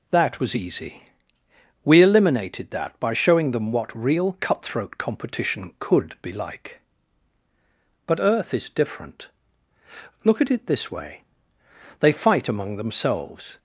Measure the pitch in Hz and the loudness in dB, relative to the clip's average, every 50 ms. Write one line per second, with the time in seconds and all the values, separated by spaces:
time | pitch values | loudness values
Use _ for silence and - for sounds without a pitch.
0 | _ _ - 175 160 123 - - 135 110 - 113 90 90 - - 80 80 - - | _ _ 2 2 2 2 0 -4 -4 -2 -2 -4 -6 -6 -10 -10 -12 -12 -14 -18
1 | _ _ _ _ _ _ _ _ _ _ _ _ _ _ _ _ _ 139 156 170 | _ _ _ _ _ _ _ _ _ _ _ _ _ _ _ _ _ 6 8 8
2 | 180 196 202 220 202 175 135 113 98 90 - - 95 - - 87 73 71 _ _ | 8 8 8 6 6 6 2 0 -2 -6 -10 -10 -10 -8 -6 -6 -6 -8 _ _
3 | - 117 113 - - 170 170 165 160 135 120 117 107 110 117 120 113 - - 117 | -4 -4 -2 0 4 4 4 4 4 0 -2 -2 -4 -2 -2 -4 -4 -6 -10 -4
4 | 113 135 156 170 185 190 180 _ - - - - - - - - - - - - | 0 0 0 0 0 -2 -4 _ -4 -4 -4 -4 -4 -6 -6 -6 -6 -6 -10 -8
5 | - - 107 - - - - - - - - 104 95 87 _ _ - - 185 143 | -8 -8 -6 -8 -10 -8 -6 -6 -6 -6 -6 -8 -10 -14 _ _ 0 2 2 2
6 | 87 82 - _ - 90 - 107 95 80 - - _ - - _ _ _ _ _ | 2 -2 -16 _ -12 -10 -8 -8 -10 -10 -12 -16 _ -20 -20 _ _ _ _ _
7 | _ _ _ _ _ _ _ _ _ _ _ _ _ _ _ _ _ _ _ _ | _ _ _ _ _ _ _ _ _ _ _ _ _ _ _ _ _ _ _ _
8 | _ - 165 165 196 196 220 226 - - - 110 - - _ - 143 - - - | _ -2 0 2 2 2 2 0 -2 -4 -4 -6 -6 -4 _ -2 -2 -2 -2 -14
9 | - - - - - - _ _ _ _ _ _ _ _ _ _ _ _ - - | -16 -18 -18 -20 -20 -20 _ _ _ _ _ _ _ _ _ _ _ _ -20 -20
10 | - - _ _ _ 214 220 - 294 262 262 233 _ - 151 - - - - 80 | -20 -20 _ _ _ 2 2 2 2 0 0 -2 _ -2 -2 -2 -2 -8 -10 -12
11 | 73 73 - - _ _ _ _ _ _ _ _ _ _ _ - - - - _ | -12 -12 -18 -20 _ _ _ _ _ _ _ _ _ _ _ -20 -20 -20 -6 _
12 | - 151 143 - - 220 202 139 - - 113 101 98 101 104 98 107 117 - - | 2 2 2 4 2 2 2 2 0 -2 -4 -4 -6 -6 -8 -6 -6 -6 -6 -2
13 | - 139 110 85 71 69 - - - - - _ | -2 -2 -2 -2 -6 -10 -14 -18 -20 -20 -20 _